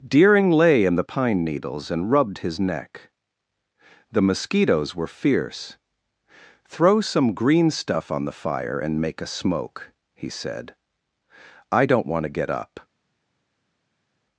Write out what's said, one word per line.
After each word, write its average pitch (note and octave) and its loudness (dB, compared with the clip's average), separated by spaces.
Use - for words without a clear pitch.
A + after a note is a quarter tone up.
Deering F#3+ 6
lay D#3 6
in F2+ 2
the F2 0
pine A2 -2
needles C#2+ -6
and F2 -4
rubbed B2+ 0
his E2 -6
neck. F2 -6
"The A2 0
mosquitoes F#2+ 0
were E2 -4
fierce. - -4
Throw G3 4
some C3+ 0
green D#3 2
stuff - -6
on C#2+ -2
the D2 -4
fire C2+ -6
and D#2 -2
make D#2+ -4
a E2 -8
smoke," - -6
he - -10
said. A#1+ -10
"I B2 4
don't A#2 2
want E2 -2
to D#2 -4
get C#2+ -4
up." B1+ -8